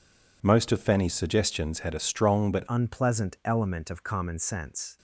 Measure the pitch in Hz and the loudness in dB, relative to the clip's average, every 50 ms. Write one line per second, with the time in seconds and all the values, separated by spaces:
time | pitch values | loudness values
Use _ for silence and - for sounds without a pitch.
0 | _ _ _ _ _ _ _ _ - 98 107 113 - - 113 - - - 104 101 | _ _ _ _ _ _ _ _ 4 6 6 6 6 2 -2 0 2 2 4 4
1 | 95 85 - - 92 78 - 104 85 - - - 80 78 78 - - 85 78 78 | 2 0 -2 -2 -4 2 2 2 2 0 -2 -4 -4 -4 -4 -6 -6 -6 -6 -4
2 | - - - - 113 104 101 104 107 101 95 98 - - 120 120 120 113 - - | -6 -6 -2 2 4 4 4 4 2 2 0 -2 -2 -2 -2 -2 -2 -2 -2 0
3 | 131 123 117 110 107 90 - _ _ 110 117 117 110 95 90 82 78 - 87 85 | 0 0 2 0 -2 -4 -6 _ _ -2 0 0 0 0 -2 -4 -6 -8 -12 -10
4 | _ - 110 95 87 87 82 82 - - 113 90 73 65 _ - - - - _ | _ -6 -4 -4 -4 -4 -6 -6 -6 -6 -6 -6 -8 -10 _ -12 -12 -12 -14 _